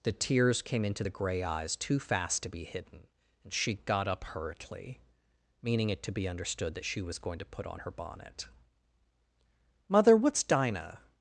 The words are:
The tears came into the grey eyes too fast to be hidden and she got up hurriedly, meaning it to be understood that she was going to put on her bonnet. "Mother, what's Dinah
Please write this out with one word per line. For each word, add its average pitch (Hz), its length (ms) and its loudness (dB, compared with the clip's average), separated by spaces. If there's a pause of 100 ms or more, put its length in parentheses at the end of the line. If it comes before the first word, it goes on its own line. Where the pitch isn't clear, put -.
The 113 80 0
tears 123 500 4
came 113 220 0
into 104 200 -2
the 98 100 0
grey 92 320 -2
eyes 80 320 -2
too - 240 -2
fast 90 440 -2
to 90 60 -8
be 85 160 -8
hidden - 420 -12 (360)
and 98 100 -12
she - 220 0
got 98 320 0
up 92 180 -2
hurriedly, 92 760 -10 (640)
meaning 113 260 2
it 98 140 -2
to 104 100 -6
be 95 160 -2
understood 87 460 -4
that 90 100 -8
she - 160 -4
was 87 180 -6
going 87 200 -8
to - 60 -10
put - 220 -10
on 85 140 -10
her - 120 -8
bonnet. - 560 -12 (1400)
"Mother, 208 260 10
what's 262 280 4
Dinah 101 560 0 (220)